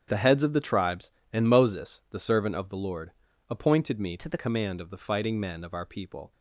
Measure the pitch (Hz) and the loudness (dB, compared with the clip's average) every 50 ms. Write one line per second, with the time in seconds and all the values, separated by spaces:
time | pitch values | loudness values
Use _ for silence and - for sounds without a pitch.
0 | _ - 107 101 107 131 139 135 147 151 147 147 - - - 101 90 87 90 92 | _ -2 -2 4 6 6 6 6 4 2 0 0 0 2 2 2 2 2 -2 -4
1 | - - _ _ _ _ - 113 113 117 120 127 131 117 98 85 - - - - | -10 -18 _ _ _ _ -2 0 4 6 8 8 6 6 0 -6 -10 -12 -16 -20
2 | _ _ - 101 - - 113 110 101 104 76 90 98 98 101 95 98 98 90 80 | _ _ -10 -8 0 2 2 2 2 0 -4 -4 -6 -6 -8 -6 -6 -6 -6 -8
3 | 80 80 _ _ _ _ _ _ _ _ 117 - - 151 151 156 143 - 127 104 | -10 -14 _ _ _ _ _ _ _ _ -10 0 4 4 4 4 4 0 -4 -4
4 | 101 87 85 - - 160 170 - - 123 117 113 107 98 90 87 85 85 95 90 | -4 -6 -4 -6 -6 -8 -8 -6 -4 -2 -2 0 -2 -2 -4 -6 -10 -12 -14 -14
5 | - - 107 104 107 110 110 107 101 90 85 82 87 85 90 87 87 _ - 104 | -6 -4 -2 -2 -2 -2 -2 -2 -4 -4 -6 -10 -10 -10 -8 -10 -10 _ -10 -12
6 | 95 - - 71 - - _ _ | -12 -10 -12 -16 -16 -16 _ _